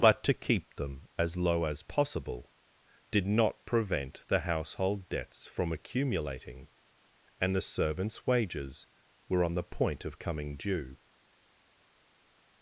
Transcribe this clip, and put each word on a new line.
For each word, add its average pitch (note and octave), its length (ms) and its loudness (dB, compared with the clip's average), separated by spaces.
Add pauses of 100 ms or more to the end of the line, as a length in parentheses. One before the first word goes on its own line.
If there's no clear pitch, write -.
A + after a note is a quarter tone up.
But A2 220 6
to C#3 100 2
keep - 440 0
them C#2 380 -6
as E2+ 220 0
low E2+ 280 2
as D2+ 180 -4
possible C2+ 680 -2 (600)
did F#2+ 160 2
not G#2+ 380 2
prevent F#2 640 0
the G2 100 4
household F2+ 720 -2
debts - 360 -6
from E2+ 260 -2
accumulating, D#2 1000 -4 (680)
and F#2+ 160 2
the F#2 60 4
servants' F2+ 640 0
wages E2 600 -2 (400)
were F2+ 160 4
on E2+ 120 0
the F2 140 -2
point E2+ 360 -2
of D#2 120 -6
coming D2+ 380 -4
due. D2 440 -4 (1600)